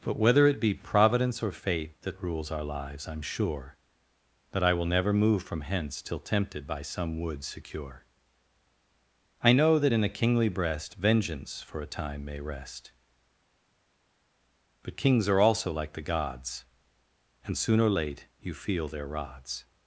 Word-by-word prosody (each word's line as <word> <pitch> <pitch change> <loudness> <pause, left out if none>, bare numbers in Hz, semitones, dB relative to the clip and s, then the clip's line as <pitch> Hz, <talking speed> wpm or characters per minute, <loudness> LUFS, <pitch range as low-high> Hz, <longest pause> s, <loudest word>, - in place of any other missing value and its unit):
But - - -3
whether 125 +6 +7
it 145 -1 +3
be 110 -3 +2
Providence 110 +5 +3
Or 110 - 0
Fate 80 -5 -4
that 95 0 -7
rules 80 -3 -4
our 75 -1 -3
lives, 70 -1 -7
I'm 80 -1 -7
sure 75 -2 -4 0.7
That 100 - -1
I 90 0 +6
will 85 -1 -1
never 90 +4 +2
move 105 -2 +4
from 85 -3 -6
hence 80 -2 -4
Till - - -6
tempted 100 -8 -2
by 75 -1 -5
some 80 +2 -5
wood 80 -4 -5
secure. 70 -1 -9 1.4
I 120 0 +9
know 155 +4 +6
that 145 -4 +3
in 115 -2 +3
a - - +1
kingly 115 +2 +2
breast 80 -5 -3
Vengeance 100 -7 +1
for - - -9
a - - -8
time 70 -1 -7
may 75 0 -8
rest; 70 -2 -10 1.9
But - - -11
kings 120 -7 +4
are 100 -1 +4
also 110 -2 +4
like 75 -1 -5
the 80 - -9
gods, 65 -7 -4 0.8
And, - - -4
soon 110 0 +3
or 110 -1 +5
late, 75 -7 -2
you - - -7
feel 85 -6 -3
their 75 -1 -7
rods. 70 -3 -7
85 Hz, 165 wpm, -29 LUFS, 75-105 Hz, 1.9 s, I